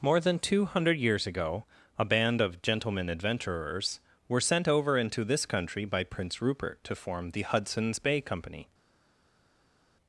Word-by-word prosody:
More 150 +5 +5
than 175 0 +2
two 200 +3 +3
hundred 170 -3 +3
years 115 - +2
ago - - -3 0.3
a 110 - +3
band 115 +2 +4
of 90 -2 -1
gentlemen 110 -5 0
adventurers 85 -3 -2 0.3
were 125 0 +2
sent 170 +4 +3
over 145 -2 +4
into 115 -1 0
this 145 +7 +2
country 90 +4 -3
by 95 -3 -1
Prince 90 -4 -7
Rupert 135 +4 -2
to - - -5
form 90 -2 -7
the 105 +4 -3
Hudson's 110 +1 -1
Bay 145 0 +2
Company. 85 - -9
115 Hz, 155 wpm, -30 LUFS, 95-145 Hz, 0.3 s, More